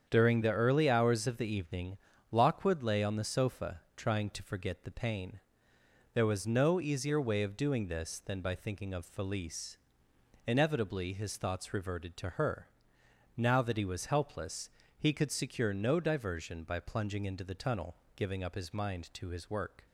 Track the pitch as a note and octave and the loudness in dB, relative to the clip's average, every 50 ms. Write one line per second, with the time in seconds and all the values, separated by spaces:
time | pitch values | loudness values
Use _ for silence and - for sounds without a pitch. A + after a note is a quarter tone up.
0 | _ _ - A#2 A2+ A#2 A#2 A#2 A2 A2+ G2+ G#2 A#2 B2 C3+ D3+ D#3+ C#3+ A#2+ A#2 | _ _ 6 6 8 8 6 4 4 2 2 4 4 4 4 4 4 6 6 6
1 | A#2 A#2+ A#2+ A2+ G#2+ C3 A#2 - B2 G#2 G#2+ G2+ F#2 - - F2+ F2+ F#2 G2 - | 6 4 4 2 0 -4 -2 -2 -4 -2 -2 -4 -4 -4 -6 -6 -6 -6 -8 -12
2 | _ _ _ _ _ _ - A2+ A#2+ D3+ E3 - - G3 F#3 D3+ B2 A2+ G#2 G#2 | _ _ _ _ _ _ 4 6 6 6 4 2 2 2 2 2 2 0 2 2
3 | G#2 G#2 G#2+ G#2+ G#2 - - C3 C3 B2 - - - E2 E2 E2 _ _ _ - | 2 2 0 0 -2 0 2 2 2 2 0 -4 -8 -8 -8 -10 _ _ _ -4
4 | - A#2+ A2 G#2+ G#2 G2+ - - - - - F#2+ F2+ F#2+ F2 - _ - - - | -2 0 0 0 0 -4 -6 -10 -8 -6 -8 -4 -4 -6 -6 -6 _ -12 -8 -4
5 | - A#2 G#2+ G2 F#2 F#2+ G#2+ G2+ _ _ _ _ _ _ _ _ _ _ _ _ | -4 -4 -4 -4 -6 -8 -12 -16 _ _ _ _ _ _ _ _ _ _ _ _
6 | _ _ _ A#2+ A2+ G#2+ G#2+ G2 - A2 A2+ B2 C#3 D#3+ F3+ F#3 - D3 C#3+ C3 | _ _ _ 2 4 4 2 0 0 2 2 4 4 4 4 2 0 -2 -2 -2
7 | B2 C#3+ D3 D3+ C#3 A2+ G#2 G#2 G#2 G2 G2+ - C#3+ D3 C#3 A#2+ G#2 E2+ E2+ E2 | 0 0 0 0 2 2 2 2 2 0 0 -2 0 0 2 0 0 -2 -2 -4
8 | E2 - - - _ - G2 F#2+ F2 F#2 F#2 - - A2+ G2+ - G2+ G2 F#2+ F2+ | -4 -6 -8 -10 _ -6 -6 -2 -2 -2 -4 -2 -4 -6 -6 -6 -6 -4 -4 -6
9 | E2+ - - - G2+ F#2+ G2+ G2 F2 D#2+ - - - - - _ _ _ _ _ | -6 -8 -6 -6 -4 -2 -2 -4 -4 -6 -8 -8 -10 -10 -14 _ _ _ _ _
10 | _ _ _ _ _ _ - - _ - A#2+ B2+ B2 D3+ D3+ A#2+ G#2+ F2 G2+ F#2+ | _ _ _ _ _ _ -20 -8 _ 0 4 4 4 4 2 0 -2 -2 -2 -4
11 | F2+ F2+ F#2+ G2 G#2+ G2 - - - G2 F#2 F#2 - - - G#2 F#2 F#2+ F2+ E2+ | -2 -4 -4 -4 -6 -6 -6 -4 -2 -2 -2 -4 -6 -4 -4 -4 -2 -2 -4 -4
12 | F2+ F2 - - - F#2 - - D#3 B2 - - - _ _ _ _ _ _ _ | -6 -10 -10 -8 -8 -6 -2 0 -2 -2 -2 -4 -10 _ _ _ _ _ _ _
13 | _ _ _ _ _ _ _ - A2+ A#2+ B2 C3 B2 A2+ A2+ A2 G2+ F#2 F#2 F2 | _ _ _ _ _ _ _ 0 2 4 4 4 2 2 0 0 0 -2 -2 -4
14 | - - C#3+ D3 C#3+ - - - D#2+ - - - - - _ _ _ _ _ _ | -2 0 0 0 0 0 -6 -8 -8 -6 -8 -10 -10 -12 _ _ _ _ _ _
15 | - D3+ C#3+ - D#3 - - - D3 B2+ - - A#2+ G#2 G2 G2 G2+ A#2+ D3+ F3 | 0 0 2 2 -2 -2 0 -4 -4 -4 -2 0 0 0 0 0 2 2 2 2
16 | D#3 D#3+ D#3 C#3+ A2+ F#2+ F2 E2 - - F2 E2 E2 - F2 F2 - - - A2+ | 2 0 -2 0 -2 -4 -4 -4 -6 -8 -8 -10 -6 -4 -4 -4 -4 -4 -4 -2
17 | G#2 G2+ G2+ G2+ G2+ G2 F#2+ F#2 F#2+ F#2 F#2+ - - B2+ A#2+ F#2+ D#2+ E2+ - _ | -2 -2 -2 -2 -2 -4 -4 -6 -6 -8 -8 -4 -2 -2 -2 -2 -4 -8 -10 _
18 | _ _ _ - G#2+ F#2 G2 F#2+ F2+ F2 - G#2 F2+ - - G#2+ G#2 G2+ F#2+ F2 | _ _ _ -4 -4 -2 -2 -4 -4 -4 -4 -6 -8 -6 -6 -4 -4 -2 -4 -6
19 | E2+ - _ - - F2 F2 E2+ - - G#2 G#2 F2+ - _ - - _ | -8 -10 _ -10 -8 -6 -6 -8 -6 -6 -4 -4 -4 -6 _ -20 -20 _